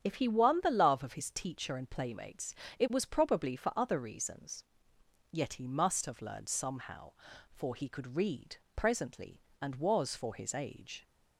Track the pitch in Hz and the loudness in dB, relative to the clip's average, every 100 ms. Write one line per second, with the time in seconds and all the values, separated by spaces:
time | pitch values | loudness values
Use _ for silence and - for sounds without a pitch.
0 | 202 - 247 220 240 339 370 226 160 135 | -4 0 2 6 6 6 2 8 8 8
1 | - - - - 185 - - 131 131 - | 0 -6 -6 -6 -6 -6 -6 -4 -4 -4
2 | 127 101 101 - - - - - 247 247 | -4 -4 -10 -10 -12 -10 -16 0 2 2
3 | - - 311 202 139 127 - - 240 160 | 0 2 4 4 2 -2 -2 0 0 0
4 | 117 110 - - - - _ _ _ _ | -2 -6 -8 -8 -12 -14 _ _ _ _
5 | _ _ _ 160 139 - 127 135 180 - | _ _ _ -4 -2 -4 -6 2 2 2
6 | - 117 107 104 107 - 131 131 - - | -4 -6 -8 -8 -4 -2 -2 -4 -10 -12
7 | - _ - - - - 139 120 135 - | -14 _ -20 -20 -20 -6 -6 -4 -6 -6
8 | 127 135 208 139 - - _ - 226 240 | -4 0 0 -2 -10 -18 _ 0 2 2
9 | 135 - - - _ _ 139 131 170 220 | -4 -6 -14 -14 _ _ -6 0 2 2
10 | 135 - 117 107 107 131 139 - 98 - | 2 -4 -6 -6 -6 -6 -6 -10 -14 -16
11 | _ _ _ | _ _ _